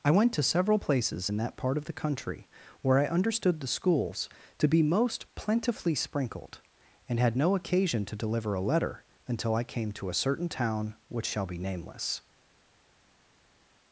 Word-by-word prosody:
I 145 - +4
went 210 +10 +6
to 150 - +1
several 185 +9 +4
places 120 - 0
in 105 0 0
that 115 +2 -3
part 130 +3 0
of 150 - -10
the 165 - -7
country 150 -2 -4 0.3
where 130 0 +5
I 145 - +4
understood 180 -1 +2
the 135 - -5
schools 170 +3 +1 0.3
to 150 - +4
be 160 +2 +6
most 210 +10 +2
plentifully 215 -6 0
sprinkled, 135 -4 -4 0.5
and 120 -1 0
had 120 0 +3
no 165 +9 +4
occasion 180 - +1
to 105 - -7
deliver 110 -1 -1
a 95 - -1
letter 155 - 0 0.2
until 115 -2 0
I 115 - +1
came 115 -3 -4
to 100 -2 -7
a 90 - -4
certain 140 - +1
town 110 -6 -2
which 115 -2 -3
shall 100 -2 -1
be 90 -1 -7
nameless. 90 -2 -4
135 Hz, 170 wpm, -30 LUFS, 110-170 Hz, 0.5 s, went